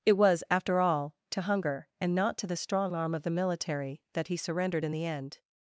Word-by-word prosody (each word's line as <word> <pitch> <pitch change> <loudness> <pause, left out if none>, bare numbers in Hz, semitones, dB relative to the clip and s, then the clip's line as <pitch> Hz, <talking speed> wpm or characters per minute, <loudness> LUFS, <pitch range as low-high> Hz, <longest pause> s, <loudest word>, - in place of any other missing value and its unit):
It 215 - +9
was, 195 -4 +6
after 180 0 +3
all, 150 -5 +2 0.2
to 195 - -1
hunger 185 -8 -1
and 180 -2 +1
not 195 +5 +2
to 205 - -3
the 180 - -2
strong 195 +2 0
arm 165 -1 -1
of 160 -2 -3
the - - -2
military 165 -5 -2
that 165 -2 -2
he 175 -1 -2
surrendered 170 0 -1
in 155 - -1
the 155 +1 -3
end. 145 -3 -6
175 Hz, 225 wpm, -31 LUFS, 155-185 Hz, 0.2 s, It